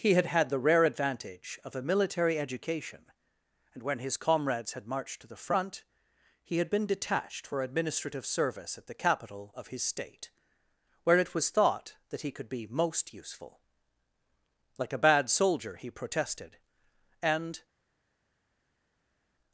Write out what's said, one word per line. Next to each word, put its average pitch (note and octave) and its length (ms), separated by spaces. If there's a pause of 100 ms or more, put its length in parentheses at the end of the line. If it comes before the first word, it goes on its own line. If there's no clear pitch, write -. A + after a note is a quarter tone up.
He G3+ 140
had F3 100
had D3+ 240
the C3+ 80
rare D#3 260
advantage C3 800
of C3+ 140
a C3 60
military E3+ 560
education, C#3+ 760 (640)
and B2 80
when C3 160
his B2+ 180
comrades C#3 560
had G#2+ 160
marched C3 320
to A#2 80
the A2 80
front - 480 (580)
he - 140
had E3 140
been G#3 160
detached - 600
for C#3 160
administrative C#3+ 640
service A#2+ 540
at - 80
the A#2 80
capital G#2 600
of B2 140
his B2+ 140
State, - 480 (760)
where E3+ 140
it F3+ 160
was E3 160
thought - 480 (100)
that - 140
he C#3+ 100
could A#2+ 160
be A#2 180
most D#3 460
useful. - 480 (1160)
Like C3 160
a B2+ 100
bad D3 240
soldier C3 480
he B2 140
protested, - 640 (680)
and D#3+ 380 (1900)